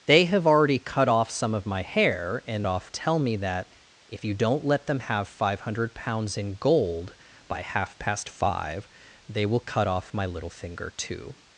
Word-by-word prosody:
They 160 +5 +10
have 185 -1 +2
already 150 -3 +7
cut 135 +1 +2
off 115 -1 +4
some 115 0 -1
of 105 -3 -3
my 95 -2 -2
hair, 95 - +1
and 105 -3 -3
off 90 0 -3
tell 160 0 0
me 120 -6 +1
that, 95 -2 -4 0.4
if - - -13
you 105 - -2
don't 115 +8 +1
let 145 0 +2
them 150 -3 -1
have 105 -3 -2
five 100 0 -1
hundred 115 0 -3
pounds 110 -4 -4
in 100 -2 -5
gold 85 -2 +1 0.3
by - - -5
half - - -3
past - - -3
five, - - -3 0.4
they 105 - -1
will 120 +4 +2
cut 105 -3 -1
off 90 0 -3
my 100 -3 -2
little 85 -2 -7
finger 85 0 -10
too. - - -7
110 Hz, 190 wpm, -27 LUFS, 95-135 Hz, 0.4 s, They